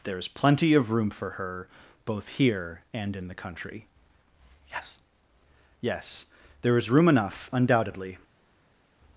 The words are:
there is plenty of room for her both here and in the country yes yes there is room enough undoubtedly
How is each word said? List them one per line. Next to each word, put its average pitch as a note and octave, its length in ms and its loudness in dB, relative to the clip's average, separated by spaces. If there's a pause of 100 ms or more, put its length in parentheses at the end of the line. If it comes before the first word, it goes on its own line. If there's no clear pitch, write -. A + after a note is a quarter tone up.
there G2 140 -6
is F2+ 100 -8
plenty D3 460 2
of B2+ 180 4
room A2 180 2
for G2 220 -8
her F#2 360 -10 (380)
both G#2 220 -6
here F#2 540 0 (100)
and G2+ 240 -6
in F#2 120 -10
the F2+ 80 -14
country - 520 -14 (840)
yes - 260 -12 (840)
yes - 460 -6 (380)
there A#2+ 120 4
is A2 140 0
room D#3 180 8
enough A2+ 460 2
undoubtedly G#2+ 640 0 (1000)